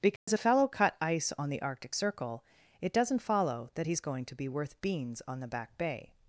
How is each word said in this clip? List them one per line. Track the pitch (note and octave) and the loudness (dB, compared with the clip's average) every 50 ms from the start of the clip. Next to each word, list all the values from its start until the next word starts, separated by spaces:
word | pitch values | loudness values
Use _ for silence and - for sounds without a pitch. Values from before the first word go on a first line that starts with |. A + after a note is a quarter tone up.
Because | - G3+ - - _ - | 4 4 2 2 _ 0
a | - | 0
fellow | - - A#3 B3 C4+ C#4 | 4 6 6 6 6 6
cut | C4 - - G#3 F#3 - _ | 4 4 2 2 2 4 _
ice | D#3+ D#3+ E3 D#3+ D#3 - - | 0 2 2 0 0 -4 -4
on | - D3 C#3+ | -4 -4 -4
the | C#3+ - | -2 -2
Arctic | - C#3 C3 - - A#2 | -4 -6 -6 -8 -10 -6
Circle, | - - G3+ G#3 G3+ - B2+ A#2 A#2 A#2 _ _ _ _ _ _ _ _ | -4 -2 -2 -2 -2 -2 -6 -6 -6 -8 _ _ _ _ _ _ _ _
it | - F#3 | -6 0
doesn't | - A#3 A#3+ - C4 A#3+ | 2 2 2 2 0 -2
follow | - - G#3+ G3+ F#3 D3 A#2+ A#2+ A#2 B2 _ | 0 2 2 2 2 2 0 -4 -8 -8 _
that | - E3 | -4 -2
he's | D#3+ E3+ D#3+ | -2 -2 -2
going | - D3+ C3+ B2+ B2 | -2 -4 -4 -4 -6
to | - C3 | -8 -8
be | B2+ C#3 C3+ | -6 -6 -4
worth | C3 D3 D3 C#3+ - _ | -2 -4 -4 -6 -6 _
beans | - G3 F#3+ D#3 B2+ A#2+ A#2 - - | -2 -2 0 0 -2 -4 -6 -8 -8
on | - B2+ C3 | -8 -6 -6
the | C3 | -6
Back | A#2+ B2+ A#2+ A2+ - _ | -6 -6 -6 -6 -8 _
Bay. | - E3+ D#3+ C3 A2 - - _ _ _ | -4 -4 -4 -4 -6 -10 -16 _ _ _